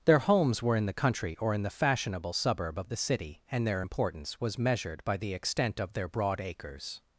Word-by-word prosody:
Their 160 -2 +10
homes 160 - +4
were 120 -1 +4
in 105 -2 +1
the 95 - -3
country 115 - 0
or 110 -1 +1
in 105 - -1
the 100 - -2
fashionable 100 -9 0
suburb - - 0
of - - -8
the - - -5
city, 75 - -2
and 120 -3 0
their 100 -3 0
importance 90 -2 -4
was 115 -1 -2
measured 120 -10 0
by 100 - +1
the 100 -1 -5
extent 90 - 0
of - - -4
their 90 - -3
broad 100 -3 -1
acres. 95 -5 -9
105 Hz, 215 wpm, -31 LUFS, 95-120 Hz, -, Their